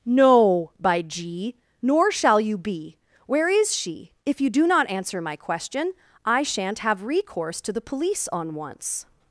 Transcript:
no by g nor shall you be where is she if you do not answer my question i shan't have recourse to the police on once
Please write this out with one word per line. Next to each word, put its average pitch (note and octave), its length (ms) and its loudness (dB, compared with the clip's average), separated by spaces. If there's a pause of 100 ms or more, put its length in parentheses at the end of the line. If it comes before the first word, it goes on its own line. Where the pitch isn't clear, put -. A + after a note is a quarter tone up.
no A#3 720 6
by F3 220 0
g E3+ 560 -8 (240)
nor D#4+ 300 2
shall A3+ 280 4
you G#3+ 180 -2
be E3 400 -8 (300)
where D#4 200 2
is G#4 280 2
she - 360 -8 (140)
if C#4+ 160 -2
you C4+ 80 2
do C#4 180 2
not D#4 220 2
answer F#3+ 320 -6
my D#3 140 -6
question C4+ 580 -6 (320)
i A#3+ 180 2
shan't G3+ 360 -4
have G3+ 240 -2
recourse G#3+ 580 -4
to G#3+ 120 -8
the G3+ 80 -4
police E4+ 480 -4
on D#3+ 260 -6
once - 500 -10 (240)